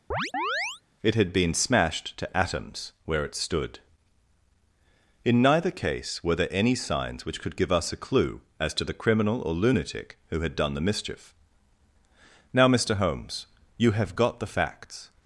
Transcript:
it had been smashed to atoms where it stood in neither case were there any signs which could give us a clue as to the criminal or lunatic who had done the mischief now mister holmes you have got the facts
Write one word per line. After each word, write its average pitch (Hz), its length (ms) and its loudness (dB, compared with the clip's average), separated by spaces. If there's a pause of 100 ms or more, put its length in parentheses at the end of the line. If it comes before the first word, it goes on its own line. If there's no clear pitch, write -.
(1000)
it 110 140 2
had 95 160 2
been 87 220 0
smashed - 640 0
to - 200 -6
atoms - 540 -4 (140)
where 78 180 -2
it 69 120 -8
stood - 440 -4 (1400)
in 120 180 6
neither 160 300 4
case - 520 -6
were 85 120 2
there 85 180 0
any 113 220 2
signs 67 480 -4
which 82 160 -8
could - 160 -8
give 87 160 0
us 87 200 0
a - 40 -6
clue 73 460 0 (180)
as - 140 -2
to - 100 -4
the - 140 -6
criminal 110 440 0
or 82 120 -2
lunatic 95 640 -2 (120)
who 80 120 -2
had 73 140 -4
done 73 180 -2
the 73 80 -4
mischief - 520 -4 (1160)
now 127 160 8
mister 113 280 4
holmes 76 500 -2 (320)
you 117 140 6
have 98 240 -2
got 117 240 0
the 101 80 -4
facts - 680 -4 (140)